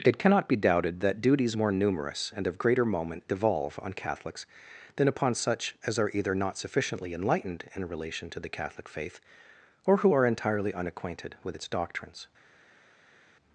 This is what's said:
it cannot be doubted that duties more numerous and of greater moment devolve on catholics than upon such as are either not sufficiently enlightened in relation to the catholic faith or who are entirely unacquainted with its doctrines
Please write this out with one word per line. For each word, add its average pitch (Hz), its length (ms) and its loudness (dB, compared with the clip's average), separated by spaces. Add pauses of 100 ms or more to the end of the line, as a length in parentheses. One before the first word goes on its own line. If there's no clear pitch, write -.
it 120 120 6
cannot 196 300 4
be - 80 4
doubted 87 460 2
that 98 200 0
duties 120 360 2
more 107 180 2
numerous 92 640 -2
and 95 100 -4
of 90 120 -4
greater 123 260 4
moment 85 440 -4
devolve 92 540 0
on 95 120 -8
catholics - 500 -8 (520)
than 139 120 4
upon 131 260 2
such - 400 -2 (120)
as 110 120 0
are 107 140 2
either 101 220 0
not 95 240 -2
sufficiently 95 560 -2
enlightened 92 500 -2 (100)
in 95 140 -6
relation 82 420 -8
to 87 100 -10
the 82 80 -10
catholic - 400 -10
faith - 320 -10 (680)
or 190 120 6
who 190 160 6
are 135 140 6
entirely 107 480 0
unacquainted 87 680 -8
with 87 120 -6
its - 120 -12
doctrines - 600 -6 (1300)